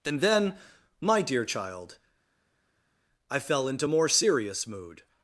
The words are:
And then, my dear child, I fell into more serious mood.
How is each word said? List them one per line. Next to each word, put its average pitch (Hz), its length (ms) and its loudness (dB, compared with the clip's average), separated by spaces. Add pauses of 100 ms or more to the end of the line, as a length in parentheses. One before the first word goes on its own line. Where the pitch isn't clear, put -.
And 147 160 -2
then, 202 340 2 (440)
my 214 220 2
dear 131 240 -2
child, 92 520 -8 (1300)
I 139 100 0
fell 135 280 0
into 135 200 -2
more 156 220 2
serious 123 580 2
mood. 92 360 -14 (220)